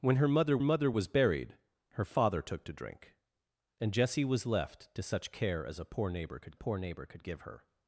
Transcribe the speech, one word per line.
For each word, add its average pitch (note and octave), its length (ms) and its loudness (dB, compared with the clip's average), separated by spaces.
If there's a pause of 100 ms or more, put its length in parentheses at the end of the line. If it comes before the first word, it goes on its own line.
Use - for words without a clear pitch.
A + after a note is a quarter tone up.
When C3 140 4
her C#3+ 120 6
mother D3 320 4
mother D3 300 2
was G#2+ 160 2
buried, E2+ 480 2 (360)
her G#2+ 140 -4
father F#2+ 380 2
took - 220 -8
to - 80 -10
drink, - 420 -14 (640)
and G#2+ 160 -2
Jessie B2 300 0
was C3 220 0
left G2+ 500 -4
to A2+ 60 -6
such - 280 -6
care F2 340 -2
as D#2 140 -8
a E2 60 -8
poor G2+ 260 -4
neighbor E2 300 -6
could - 180 -18
poor G#2+ 240 -6
neighbor F2 280 -8
could - 180 -20
give E2+ 200 -10
her. - 200 -16 (240)